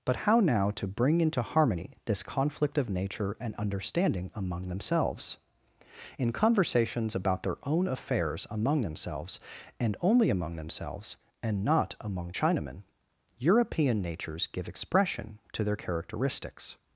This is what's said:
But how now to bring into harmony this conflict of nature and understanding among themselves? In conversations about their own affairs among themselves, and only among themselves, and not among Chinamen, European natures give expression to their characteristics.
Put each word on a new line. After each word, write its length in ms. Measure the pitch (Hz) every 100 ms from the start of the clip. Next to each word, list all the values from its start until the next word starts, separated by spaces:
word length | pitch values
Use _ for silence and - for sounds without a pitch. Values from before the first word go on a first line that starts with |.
But 140 | - 123
how 220 | - 233
now 320 | 185 110 101
to 160 | 104 95
bring 340 | 101 127 170
into 220 | 160 123
harmony 480 | 113 160 139 87 - -
this 180 | - 101
conflict 540 | - - 143 - 147 -
of 120 | 117
nature 480 | 90 98 - 101 -
and 140 | 120
understanding 760 | - 104 98 - 165 185 95 92
among 340 | 107 92 90 90
themselves? 720 | 90 - 165 80 95 - - _ _ _ _ - - - -
In 140 | 120
conversations 840 | - 220 220 175 123 113 120 110
about 300 | 110 95 92
their 140 | 98 -
own 220 | - 160 185
affairs 640 | 127 - 113 80 76 -
among 320 | 110 117 151
themselves, 580 | 98 78 - 73 87 - - - - _
and 200 | 120 98
only 300 | 180 247 185
among 260 | 98 82 82
themselves, 600 | 78 - 76 78 - - _ _
and 200 | 113 101
not 320 | 110 156 92 -
among 320 | 107 92 87
Chinamen, 540 | - 160 175 71 76 - _ _ _ _ _
European 640 | 131 220 226 - 143 110
natures 440 | 87 80 - 80 -
give 220 | - 87
expression 680 | - - 190 196 - - 107 _
to 100 | -
their 140 | 104 104
characteristics. 1000 | - 82 - 92 135 - - - - - _